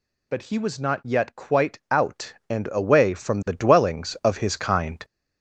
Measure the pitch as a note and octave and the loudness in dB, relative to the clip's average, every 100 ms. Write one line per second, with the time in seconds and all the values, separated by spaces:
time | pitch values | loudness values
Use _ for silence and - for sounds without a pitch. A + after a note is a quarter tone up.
0 | _ _ _ B2+ - A3 A3 C3 C#3 C#3 | _ _ _ -10 -6 -6 -4 -4 -4 -4
1 | A#2+ A#2+ A#2 - - C#3 D3 - _ C#3 | -2 -2 -2 -8 0 0 0 -6 _ 0
2 | B2 - - - _ A2 G2 G#2 G2 D3 | 0 -6 -18 -18 _ -6 -4 -4 4 4
3 | G#2+ F2+ - G2+ G2 F2 A2 E3+ G2+ D#2+ | 4 0 -4 -4 -4 -2 4 4 4 -4
4 | - - A2+ F#2+ G#2+ - - F#2 D#2+ E2 | -10 -2 -2 0 -4 -4 -2 -2 -2 -10
5 | - _ _ _ | -18 _ _ _